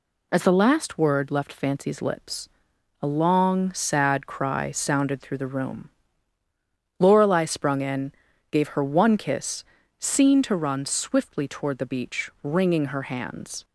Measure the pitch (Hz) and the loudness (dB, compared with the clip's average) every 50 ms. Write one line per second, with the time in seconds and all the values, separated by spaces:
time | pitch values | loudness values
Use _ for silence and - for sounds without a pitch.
0 | _ _ _ _ _ _ 180 180 - 190 180 185 202 240 294 320 - - - - | _ _ _ _ _ _ -2 2 4 4 4 6 6 4 4 2 -2 -8 -2 0
1 | 160 147 143 139 139 135 143 143 139 - - - - 139 139 139 - 143 143 - | 2 2 2 0 -2 0 -2 -2 -2 -4 -8 -6 -4 -4 -4 -4 -6 -8 -6 -4
2 | - 139 - - _ - - - - _ _ _ _ _ _ _ _ _ _ _ | -4 -6 -6 -6 _ -14 -12 -12 -12 _ _ _ _ _ _ _ _ _ _ _
3 | - 143 147 151 160 170 185 185 185 185 185 185 185 190 185 - - - - 147 | -6 -4 0 2 2 4 4 4 4 2 2 0 -2 -2 -4 -6 -4 -2 0 2
4 | 139 139 139 135 - - - - 139 135 139 139 143 139 143 - - - 147 139 | 2 2 2 0 -4 -10 -8 -6 -4 -2 -2 -4 -4 -6 -6 -6 -2 -2 0 0
5 | 143 135 139 131 - - - 135 139 131 135 135 131 120 110 - - - _ _ | 0 -2 -4 -8 -8 -10 -8 -8 -8 -6 -6 -6 -6 -6 -8 -12 -16 -18 _ _
6 | _ _ _ _ _ _ _ _ _ _ _ _ _ _ _ _ _ _ _ _ | _ _ _ _ _ _ _ _ _ _ _ _ _ _ _ _ _ _ _ _
7 | 175 190 208 214 214 202 185 170 160 156 - - - 147 139 135 135 139 135 135 | 6 8 8 8 6 6 4 2 2 0 -4 -2 0 0 0 0 -2 -2 -4 -4
8 | 135 139 _ _ _ _ _ _ _ _ - 151 147 - - 151 143 139 143 170 | -4 -6 _ _ _ _ _ _ _ _ 0 0 0 0 -2 -2 -2 0 2 4
9 | 208 233 214 202 - 151 135 - - - - - - _ _ _ _ _ _ _ | 4 4 4 2 0 -4 -4 -4 -6 -10 -10 -12 -14 _ _ _ _ _ _ _
10 | - - - - 277 277 277 269 262 - 220 175 156 143 135 135 139 - - - | -6 -2 2 4 4 6 6 4 2 0 -2 -2 0 -2 -2 -4 -4 -6 -6 -6
11 | - - - 269 - _ _ - 143 135 - - - 143 139 - 135 - 135 127 | -6 0 -2 -2 -2 _ _ -6 -6 -6 -6 -6 -4 -4 -2 -4 -6 -4 -4 -6
12 | 120 - - - - - _ _ - 143 147 185 190 180 170 156 143 131 139 139 | -6 -6 -8 -10 -10 -10 _ _ -8 -2 0 2 2 2 2 2 0 -2 -4 -8
13 | 131 - 131 123 113 71 - - - - - - - _ | -6 -6 -6 -6 -6 -8 -10 -12 -14 -12 -14 -16 -14 _